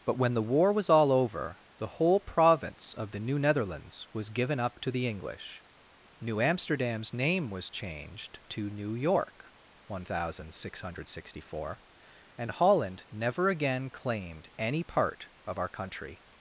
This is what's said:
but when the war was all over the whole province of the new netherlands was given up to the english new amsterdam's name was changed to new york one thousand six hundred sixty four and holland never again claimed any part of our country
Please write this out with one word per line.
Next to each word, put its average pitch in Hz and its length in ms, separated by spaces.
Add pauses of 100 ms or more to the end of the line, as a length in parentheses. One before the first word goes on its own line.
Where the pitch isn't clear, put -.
but 117 120
when 123 160
the 117 100
war 151 300
was 208 160
all 156 220
over 104 480 (180)
the - 240
whole 175 180
province - 760
of 107 180
the 104 80
new 123 180
netherlands 135 760
was 107 160
given 123 300
up 120 220
to 135 100
the 123 160
english 90 560 (560)
new 113 200
amsterdam's 127 760
name 147 360
was 92 200
changed 80 720 (100)
to 104 220
new 104 240
york - 580 (320)
one 92 200
thousand 82 520
six - 240
hundred 87 300
sixty - 340
four 78 400 (560)
and 120 140
holland 139 600
never 123 380
again 135 400
claimed 90 600 (100)
any 131 240
part - 460 (180)
of 98 100
our 90 120
country - 520 (200)